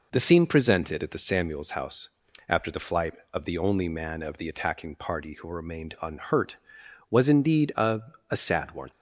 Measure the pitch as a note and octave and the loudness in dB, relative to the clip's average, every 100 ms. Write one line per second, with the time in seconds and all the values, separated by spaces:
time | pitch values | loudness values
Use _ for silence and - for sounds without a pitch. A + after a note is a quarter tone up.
0 | _ C3 - F3 E3 D3+ B2 F#2+ D#2+ D#2 | _ 0 6 6 8 4 6 4 2 -4
1 | D#2 - - F#2+ E2+ D2 D2 - C#2 - | -4 -2 0 0 0 -4 -6 -6 -4 -6
2 | - _ _ - - E2+ - - - F2 | -6 _ _ -20 0 0 0 -8 -2 -2
3 | E2 - _ E2+ D2 E2+ F#2+ G2 F2 D#2+ | -2 -8 _ -8 -4 -2 0 0 0 -4
4 | D#2+ D#2+ D#2 D2 E2 - F2+ D#2+ E2 D2 | -6 -8 -8 -8 -10 -6 -6 -6 -10 -10
5 | - E2 D2+ D2+ E2 E2+ E2 E2 D#2+ - | -6 -6 -8 -14 -10 -10 -8 -10 -10 -8
6 | E2 D2+ - C#3+ G2 - _ - - - | -10 -10 -2 -2 -2 -8 _ -20 -20 -20
7 | _ A2+ C3 D3 C#3+ D#3 D3 - A2 A2 | _ 2 6 6 6 2 2 0 0 0
8 | A2+ - _ - - E2+ - C#2 B1+ _ | -6 -20 _ -2 0 0 -2 -14 -14 _